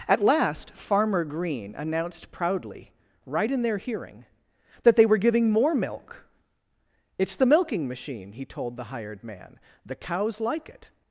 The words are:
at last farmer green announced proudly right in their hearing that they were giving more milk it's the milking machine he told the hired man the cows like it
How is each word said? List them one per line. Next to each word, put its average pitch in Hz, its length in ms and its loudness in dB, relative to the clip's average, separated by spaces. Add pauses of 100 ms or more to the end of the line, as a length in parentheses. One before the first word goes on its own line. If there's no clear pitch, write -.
at 220 140 4
last 220 500 2
farmer 202 520 0
green 147 520 -6
announced 160 560 -6
proudly 170 640 -4 (320)
right 170 260 -2
in 254 120 0
their 226 140 0
hearing 143 480 -8 (580)
that 226 120 8
they 226 100 10
were 214 120 6
giving 220 340 4
more 247 220 4
milk 143 540 -6 (920)
it's 190 180 -2
the 262 100 4
milking 247 420 2
machine 113 460 -10
he 127 120 -10
told 123 320 -8
the 120 80 -10
hired 107 380 -10
man 90 360 -14 (260)
the - 100 -8
cows 202 440 -4
like 262 300 -4
it - 220 -20 (180)